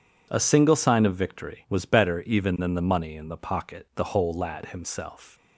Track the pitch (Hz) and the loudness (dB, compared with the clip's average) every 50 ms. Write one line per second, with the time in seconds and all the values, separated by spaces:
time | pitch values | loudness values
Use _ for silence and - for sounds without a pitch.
0 | _ _ _ _ _ _ 117 117 - - - 147 147 151 156 143 - 135 123 113 | _ _ _ _ _ _ -4 -2 2 4 4 6 6 6 4 4 4 4 6 6
1 | 110 101 90 92 92 - - - - 80 - - _ _ 98 92 - _ - 113 | 4 4 2 0 -4 -4 -4 -12 -14 -14 -14 -16 _ _ -4 -4 0 _ 4 4
2 | 101 90 85 87 - - 117 104 92 98 90 87 90 87 90 87 87 92 95 87 | 4 4 0 -4 -2 0 0 0 2 0 0 0 0 -2 0 0 0 0 0 0
3 | 80 78 78 78 78 80 113 - - - 98 82 - - 85 87 - _ _ - | -2 -6 -12 -12 -12 -12 -12 -12 -6 -6 -6 -6 -6 -10 -16 -18 -18 _ _ -6
4 | 90 - - 104 90 85 82 87 90 82 78 76 - - - 90 82 - - - | -6 -2 0 0 0 0 -2 -4 -6 -6 -8 -12 -12 -12 -12 -12 -12 -10 -10 -10
5 | 85 73 - - - - _ _ _ _ _ | -10 -12 -14 -18 -20 -20 _ _ _ _ _